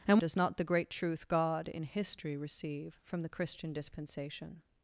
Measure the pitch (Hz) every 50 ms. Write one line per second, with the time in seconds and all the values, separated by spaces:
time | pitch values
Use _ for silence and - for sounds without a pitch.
0 | - - 202 220 170 156 - 185 180 - - - 170 160 175 175 170 _ - -
1 | 185 170 165 160 - _ 175 165 165 160 160 160 165 165 - 165 156 139 - 208
2 | 202 - - - - 156 147 143 147 147 - - - 156 147 143 156 165 - _
3 | _ - - 175 160 156 - - 180 160 - - - 160 147 147 143 - - -
4 | 147 147 - 147 143 147 - - 160 160 170 165 _ _ _ _